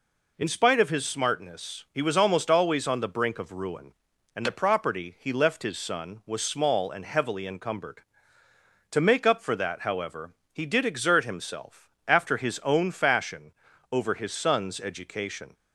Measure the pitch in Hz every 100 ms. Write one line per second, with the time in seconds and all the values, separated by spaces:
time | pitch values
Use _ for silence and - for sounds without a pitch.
0 | _ _ _ - 156 - 240 262 170 151
1 | 127 139 127 92 90 85 - - - 131
2 | 151 156 208 170 - 165 180 151 135 127
3 | 110 117 117 113 87 92 95 85 69 _
4 | _ _ _ 107 123 - 190 214 147 92
5 | 87 - 135 127 156 - 113 90 - 90
6 | 85 110 - 110 - 139 147 113 92 98
7 | 90 156 127 98 95 95 117 107 80 -
8 | _ _ _ _ _ _ _ _ _ 147
9 | 175 247 226 226 - 104 90 85 110 95
10 | 85 80 82 _ _ - 156 233 254 135
11 | 139 175 120 90 - 82 - _ _ _
12 | - 165 - 127 127 - 143 151 185 -
13 | 147 120 - 78 76 _ _ _ _ 127
14 | 110 101 107 - 165 131 95 - 98 87
15 | 90 104 101 - 73 _ _